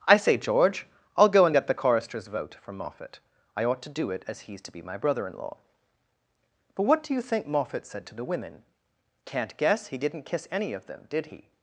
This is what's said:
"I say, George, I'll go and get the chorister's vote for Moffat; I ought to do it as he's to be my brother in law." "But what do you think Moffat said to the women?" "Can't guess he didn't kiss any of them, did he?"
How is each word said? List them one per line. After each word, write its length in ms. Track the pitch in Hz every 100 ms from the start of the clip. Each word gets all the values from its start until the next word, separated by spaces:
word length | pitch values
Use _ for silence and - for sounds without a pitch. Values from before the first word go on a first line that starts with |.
| -
"I 100 | 208
say, 200 | 196 120
George, 500 | - 110 185 202 - _ _
I'll 140 | - 208
go 160 | 196
and 100 | 170
get 140 | 147 -
the 80 |
chorister's 540 | 127 131 117 - 117 101
vote 260 | 98 76 -
for 100 | -
Moffat; 480 | 98 80 - - - _ _ _ -
I 80 |
ought 180 | 117 131
to 60 | 151
do 220 | 143 120
it 120 | 92 -
as 120 | 110
he's 200 | - 98
to 100 | -
be 100 | 85
my 160 | 87 101
brother 300 | 147 123 95
in 100 | -
law." 200 | - - _ _ _ _ _ _ _ _ _ _ _ -
"But 60 |
what 200 | 202 311
do 100 | -
you 80 | 262
think 260 | 240 220 180
Moffat 380 | 147 127 123
said 220 | - 104 87
to 80 |
the 80 | 107
women?" 400 | 131 170 90 76 _ _ _ _ _ _
"Can't 320 | - 131 110 -
guess 320 | 151 220 -
he 80 | 131
didn't 260 | 143 139
kiss 240 | 139 170 -
any 200 | 190 196
of 140 | 98 -
them, 200 | 71 -
did 180 | 151 156
he?" 220 | - _ _